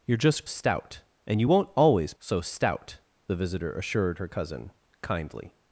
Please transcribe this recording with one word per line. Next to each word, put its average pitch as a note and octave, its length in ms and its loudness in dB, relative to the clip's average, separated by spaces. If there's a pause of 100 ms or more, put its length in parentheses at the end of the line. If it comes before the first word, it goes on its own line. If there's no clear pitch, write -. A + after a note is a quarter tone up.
You're A#2+ 120 2
just D3 280 2
stout, - 580 -4 (240)
and A2 140 2
you A#2+ 80 4
won't F#3 280 4
always B2 440 6
so F#2+ 220 -2
stout," - 580 -4 (280)
the F#2+ 80 -2
visitor F2 380 -4
assured F2+ 460 -2
her F#2 80 -8
cousin, D#2+ 440 -8 (300)
kindly. - 540 -8 (160)